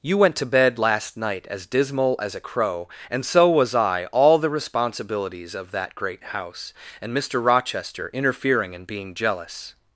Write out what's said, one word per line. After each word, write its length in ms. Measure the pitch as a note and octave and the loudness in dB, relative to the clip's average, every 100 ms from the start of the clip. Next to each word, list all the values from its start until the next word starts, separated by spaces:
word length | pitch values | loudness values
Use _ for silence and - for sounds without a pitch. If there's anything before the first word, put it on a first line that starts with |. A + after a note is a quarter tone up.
You 140 | C#3+ G3+ | 0 4
went 180 | F#3+ - | 4 2
to 100 | B2+ | 2
bed 320 | C3 C3 A#2 | 4 4 4
last 360 | A2 G#2+ - | 2 2 -2
night 300 | - A2 F#2+ - | -6 -4 -4 -8
as 200 | G2+ F2+ | -12 -2
dismal 480 | B2+ C#3 C3+ C3 B2+ | 0 0 0 0 0
as 140 | G#2 | -4
a 60 | F#2 | -8
crow, 500 | - B2 G#2+ F2 F2 - - | -8 -2 -2 -2 -10 -16 -8
and 120 | B2+ | -6
so 240 | C3 F3+ F3 | 2 6 6
was 280 | D#3+ B2 | 6 4
I, 320 | A#2+ G#2 F2+ F2+ | 2 2 0 -2
all 320 | B2+ D3 D#3+ | 4 6 6
the 100 | D#3 | 2
responsibilities 1040 | D3 - A#2 A#2+ - G#2 G#2 F#2+ F2 E2+ | -2 -4 -2 -2 -4 -6 -4 -4 -8 -10
of 160 | F#2+ F2+ | -12 -8
that 220 | F#2+ F#2 | -6 -6
great 300 | - G2 F#2+ | -6 -8 -8
house, 500 | - G#2 F2+ - - - - - | -8 -8 -8 -12 -16 -18 -20 -12
and 120 | A2+ | -6
Mister 260 | B2 C3+ B2+ | -6 -2 0
Rochester 720 | A#2+ B2 - G2 - - F#2+ | 2 2 2 -8 -10 -10 -8
interfering 600 | C3 C3+ B2 C3+ B2 F#2+ | -2 -2 0 0 0 0
and 140 | F2+ F2+ | -10 -10
being 260 | G#2 F#2+ | -10 -10
jealous 600 | F2+ A2+ F#2 E2+ - - _ _ | -2 -2 -2 -8 -14 -16 _ _